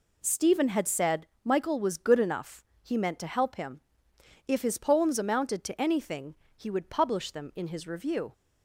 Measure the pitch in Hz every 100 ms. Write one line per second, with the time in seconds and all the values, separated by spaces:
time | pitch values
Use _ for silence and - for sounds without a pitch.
0 | _ _ - - 320 349 269 208 185 -
1 | 170 160 - _ 226 277 330 277 202 165
2 | - 240 196 135 - - _ _ - 233
3 | 190 - 165 247 262 - 139 135 _ _
4 | _ _ - - - 269 240 - - 294
5 | 330 226 202 233 269 190 - - 302 320
6 | - 147 139 - _ _ 220 190 170 -
7 | 311 190 - 151 143 - 170 165 165 170
8 | 277 302 123 _ _ _